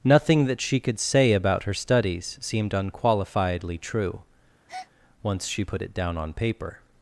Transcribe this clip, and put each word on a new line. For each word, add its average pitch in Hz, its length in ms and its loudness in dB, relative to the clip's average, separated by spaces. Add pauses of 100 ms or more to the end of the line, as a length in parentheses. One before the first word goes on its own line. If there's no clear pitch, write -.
Nothing 147 420 6
that 131 140 -2
she - 200 0
could 117 200 -2
say 135 320 4
about 95 320 2
her 101 120 -4
studies 98 640 0
seemed 107 320 -4
unqualifiedly 95 1040 -2
true, 98 440 -4 (1000)
once 98 240 -4
she 101 200 -4
put 92 180 -6
it - 120 -8
down 87 220 -2
on 78 160 -6
paper. 110 460 -6 (240)